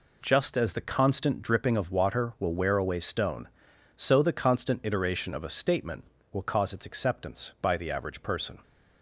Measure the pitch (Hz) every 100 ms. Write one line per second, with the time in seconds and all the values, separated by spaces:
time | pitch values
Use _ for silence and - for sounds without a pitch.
0 | _ _ - 131 - 127 113 - - -
1 | 135 131 147 120 - 113 127 113 90 92
2 | 95 120 120 - 90 85 95 101 95 87
3 | - - 98 62 50 _ _ _ _ -
4 | - 135 156 - 131 123 - 123 107 101
5 | 92 90 92 73 80 - - 175 85 76
6 | - _ _ 98 - 110 98 98 - -
7 | 131 - 76 - - _ 95 87 82 71
8 | 71 - - 87 - - _ _ _ _